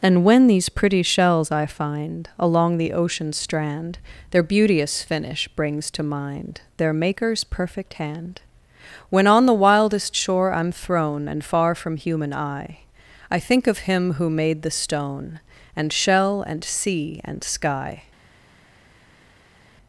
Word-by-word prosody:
"And 180 -2 +5
when 240 +6 +8
these 190 -6 +4
pretty 195 -3 +2
shells 170 -3 +3
I 150 0 0
find, 150 +3 -7
Along 170 0 +2
the 165 -1 -2
ocean 170 -3 -2
strand, 155 +2 -5 0.3
Their 180 - +5
beauteous 175 -5 +2
finish 155 -1 -4
brings 150 -1 -4
to - - -6
mind 145 -1 -8 0.2
Their 160 -2 0
Maker's 195 +7 -1
perfect 180 +2 -8
hand. 165 +3 -10 0.7
"When 195 +1 +5
on 225 +4 +8
the 250 - +6
wildest 210 0 +4
shore 185 0 +1
I'm 165 +1 -1
thrown 155 -5 -3
And 150 -1 -7
far 170 -1 +1
from 160 -1 -7
human 150 -1 -4
eye, 145 +3 -8 0.5
I 175 0 -1
think 250 +4 +2
of 215 -3 +2
him 180 -1 0
who 165 +2 -2
made 155 0 -1
the 160 -1 -5
stone, 145 0 -5 0.3
And 155 0 -3
shell, 195 +3 +3
and 155 +1 -8
sea, 160 -6 -3
and - - -11
sky. 140 -4 -4
165 Hz, 140 wpm, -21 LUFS, 155-190 Hz, 0.7 s, when